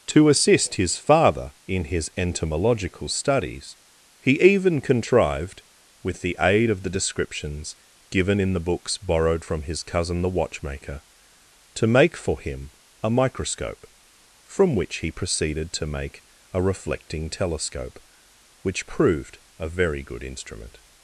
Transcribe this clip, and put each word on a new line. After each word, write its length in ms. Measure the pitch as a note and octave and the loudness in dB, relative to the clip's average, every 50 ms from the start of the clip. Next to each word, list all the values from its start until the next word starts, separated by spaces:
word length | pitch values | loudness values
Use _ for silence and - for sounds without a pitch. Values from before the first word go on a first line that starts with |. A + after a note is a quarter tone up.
| _ | _
To 220 | - - D#3 D3+ D3+ | 4 6 6 8 8
assist 460 | C#3+ - - G#3+ F#3+ - - - - | 6 6 6 4 4 4 4 -2 -2
his 220 | - F#2+ E2+ - | -2 0 -2 -2
father 560 | - - - D3 E3 D3+ A2 D#2 B1+ B1 C2+ - _ _ | -2 4 4 6 6 6 4 4 2 -10 -12 -16 _ _
in 180 | - F#2+ F#2 E2+ | -4 -2 -2 -2
his 260 | D2+ F#2 E2+ D#2 - _ | -2 -2 -4 -4 -4 _
entomological 880 | - F#2 F2+ E2 - - D#2+ D#2 D#2+ F#2+ A#2 B2 G#2+ G2 F2 - - D#2 | -2 -2 -2 -2 -2 -4 -2 -2 0 2 2 2 0 -2 -8 -8 -10 -8
studies, 720 | D2 - - - - C3+ C3 F#2+ B1 A#1 C2+ - - - _ _ _ _ _ _ _ _ _ | -6 -6 -2 0 0 0 0 -2 -4 -10 -12 -16 -18 -20 _ _ _ _ _ _ _ _ _
he 220 | - B2+ C3+ - | 2 2 4 6
even 400 | E3 F#3 G3+ G3 F#3 F#3+ E3+ C#3 | 6 6 6 6 2 2 0 0
contrived, 840 | - - C3 A#2 - - C3 A#2 F#2 D2 C#2 C#2 E2 F#2 - - _ _ _ _ _ _ _ _ - | 2 2 2 2 4 4 4 4 4 4 0 -2 -6 -8 -10 -18 _ _ _ _ _ _ _ _ -6
with 180 | G2 F2 - | -6 -6 -2
the 140 | - F2+ E2+ - | -4 -4 -2 2
aid 300 | D#2 F2+ G2 G#2+ A#2 A2+ | 4 4 4 4 4 2
of 140 | G#2 F#2 F#2 | 0 -2 -4
the 60 | F#2 | -4
descriptions 880 | F2 F#2+ - - - - - - - - - D2+ D2 D2+ D#2 - - _ _ _ _ _ _ _ | -4 -2 -4 -4 -2 -4 -4 -4 -6 -10 -8 -8 -10 -10 -12 -14 -16 _ _ _ _ _ _ _
given 300 | - G2 F2+ F#2+ G2+ G2+ | 0 0 2 2 2 2
in 140 | F#2+ F#2+ F#2 | 2 0 0
the 60 | F2 | 0
books 380 | E2 F2+ F2 D2+ _ - - | 0 -2 -2 -2 _ -8 -8
borrowed 480 | - - F2+ E2+ D#2+ E2 E2 E2+ E2 - | -6 -2 0 0 2 2 2 0 0 -2
from 200 | - F2 D#2 D2 | -6 -6 -6 -4
his 200 | D#2+ D#2+ - - | -6 -8 -8 -8
cousin 380 | - - F2 E2+ F2 F2 F2 | -4 -2 -2 -2 -2 -2 -2
the 80 | F2+ F#2 | -2 -2
watchmaker, 760 | F#2 F2 D#2+ - - - - C#2+ C#2 C2 - - C#2+ C#2+ _ _ _ _ _ _ _ _ _ _ _ _ _ _ _ | 0 -2 -2 -4 -6 -10 -10 -10 -10 -10 -12 -12 -14 -14 _ _ _ _ _ _ _ _ _ _ _ _ _ _ _
to 100 | - A#2 | -2 0
make 300 | A2 A#2 C3 D#3 E3+ - | 4 6 6 4 4 2
for 240 | - - - D#2+ - | -4 -4 -4 -4 -4
him 320 | - D#2+ C2+ C2 C#2 C#2 _ _ _ _ _ _ - | -6 -10 -10 -8 -12 -16 _ _ _ _ _ _ -4
a 60 | A2 | 0
microscope, 760 | A#2 B2 C3 B2+ - - - - - - C2+ A1 - _ - _ _ _ _ _ _ _ _ _ _ _ _ | 2 2 0 0 -2 -6 -8 -8 -6 -6 -8 -10 -10 _ -18 _ _ _ _ _ _ _ _ _ _ _ _
from 320 | _ - - G3 F3+ C3+ | _ 2 2 2 4 4
which 220 | F#2+ D#2 - - | 0 -2 -2 -6
he 140 | - - D#2+ | -6 -6 -6
proceeded 600 | - - - - - - E2+ D#2 D2+ D#2 D#2+ E2 | -6 -6 -6 -4 -2 -2 -2 -2 -2 -4 -6 -6
to 140 | - - E2 | -6 -8 -6
make 380 | D2+ D2 C#2 C#2 D2 - - _ _ _ _ _ _ - | -6 -6 -6 -8 -8 -12 -16 _ _ _ _ _ _ -4
a 80 | F#2 | 0
reflecting 680 | F#2 F#2+ F#2 - - - C2+ - - _ - D#2 D#2 D#2 | 0 0 -2 -2 -6 -6 -6 -6 -8 _ -8 -8 -6 -8
telescope, 680 | - - G2 F2 E2 D2+ - - - C#2+ B1 - - - - _ _ _ _ _ _ _ _ _ _ _ _ | -4 -4 -4 -4 -4 -4 -6 -8 -8 -10 -10 -10 -14 -20 -20 _ _ _ _ _ _ _ _ _ _ _ _
which 240 | F#2+ F2+ - - | -4 -4 -4 -10
proved 520 | - - - E3 A2+ E2+ C#2 B1 - - - _ _ _ - | -10 0 2 4 4 4 2 -4 -12 -18 -20 _ _ _ -10
a 100 | E2 D#2+ | -10 -8
very 320 | E2 F#2 F2+ E2 D2 C#2 | -2 0 0 0 0 -6
good 220 | C2+ B1+ A#1+ A#1+ C#2 | -8 -10 -12 -12 -12
instrument. 580 | C2 C2 - - - - G#1+ A1 A#1 - - _ _ _ _ | -12 -12 -12 -14 -16 -16 -16 -18 -18 -20 -20 _ _ _ _